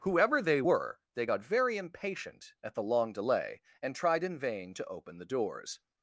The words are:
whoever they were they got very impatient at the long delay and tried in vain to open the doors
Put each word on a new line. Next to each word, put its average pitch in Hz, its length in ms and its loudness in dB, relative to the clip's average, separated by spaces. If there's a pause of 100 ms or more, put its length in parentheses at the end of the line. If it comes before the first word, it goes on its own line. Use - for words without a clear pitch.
whoever 208 400 4
they 156 220 4
were 127 420 2 (140)
they 120 120 0
got 104 200 0
very 226 340 0
impatient 185 760 -8 (100)
at 110 100 -8
the 113 80 -2
long 113 320 2
delay 101 480 0 (180)
and 135 160 -6
tried 165 280 2
in 180 160 -6
vain 98 340 -4
to - 120 -8
open 87 340 -12
the 90 120 -8
doors 92 500 -2 (200)